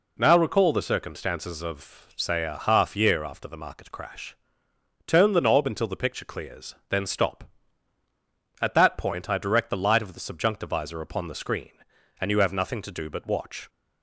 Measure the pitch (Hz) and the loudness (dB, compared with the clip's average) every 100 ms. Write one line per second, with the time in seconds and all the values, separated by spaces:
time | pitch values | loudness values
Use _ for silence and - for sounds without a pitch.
0 | _ - 120 170 156 202 185 110 - 101 | _ 2 6 6 6 4 4 2 0 -2
1 | - 78 95 87 90 80 82 73 - - | -2 -6 -4 -4 -6 -6 -6 -8 -14 -20
2 | - - - 85 80 71 - 110 92 104 | -20 -10 -4 -2 -2 -4 4 4 4 2
3 | 107 82 76 67 76 78 76 - - - | 2 2 -4 -10 -14 -10 -12 -12 -16 -14
4 | - - - _ _ _ _ _ _ _ | -12 -14 -16 _ _ _ _ _ _ _
5 | - 165 208 190 120 131 139 107 110 95 | 2 6 6 6 6 4 4 -4 -4 -2
6 | - - - 92 73 64 - - _ 98 | -4 -6 -12 -10 -10 -12 -16 -18 _ -2
7 | 98 - 107 - - _ _ _ _ _ | -2 0 0 -2 -20 _ _ _ _ _
8 | _ _ _ _ _ _ 113 165 180 - | _ _ _ _ _ _ 0 4 4 2
9 | 104 90 90 95 98 113 - 101 98 110 | -4 -4 -2 -2 2 0 0 0 2 2
10 | 101 - - 85 113 107 80 82 78 82 | 0 -10 -12 -2 -2 -2 -4 -4 -4 -8
11 | 80 101 87 - - 98 64 _ _ _ | -6 -6 -6 -8 -6 -6 -6 _ _ _
12 | _ _ 98 104 95 95 90 113 101 90 | _ _ 0 2 2 0 -4 -6 -8 -8
13 | 78 87 - 98 - - - _ _ _ | -6 -8 -4 -6 -6 -16 -16 _ _ _